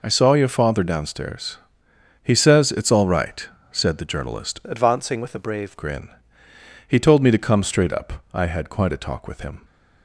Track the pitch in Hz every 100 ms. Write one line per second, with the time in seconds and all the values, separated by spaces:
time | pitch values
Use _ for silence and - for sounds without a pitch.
0 | 110 - 131 147 131 - 117 107 87 82
1 | 76 - - - - - _ _ _ _
2 | _ _ - 120 156 147 139 - - 110
3 | 95 82 - - - _ _ - 95 78
4 | 80 76 64 55 - - - 110 120 127
5 | - 117 120 107 110 107 101 - 76 69
6 | - _ _ _ _ - - - _ 123
7 | 160 151 131 110 - 104 92 - 87 -
8 | - - _ 92 85 80 73 - 92 71
9 | - 62 - - 69 - _ _ _ _